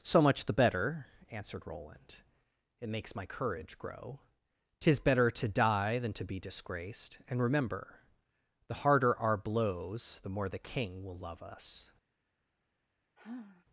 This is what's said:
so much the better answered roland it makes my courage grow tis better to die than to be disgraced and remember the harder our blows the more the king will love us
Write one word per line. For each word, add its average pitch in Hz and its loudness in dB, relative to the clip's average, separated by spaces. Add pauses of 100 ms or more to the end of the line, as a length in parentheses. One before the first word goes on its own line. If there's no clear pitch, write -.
so - 8
much 143 4
the - -2
better 120 2 (240)
answered 107 -10
roland 80 -14 (580)
it 117 -8
makes 110 -6
my 95 -8
courage - -6
grow - -10 (580)
tis 151 6
better 123 6
to - -2
die 110 2
than 117 -4
to 107 -6
be 95 -6
disgraced 92 -8
and 123 -4
remember 120 -2 (680)
the - -8
harder 127 6
our 110 2
blows 101 -2
the 101 -8
more 98 -2
the 95 -8
king 95 -8
will 92 -10
love 87 -12
us - -14 (1800)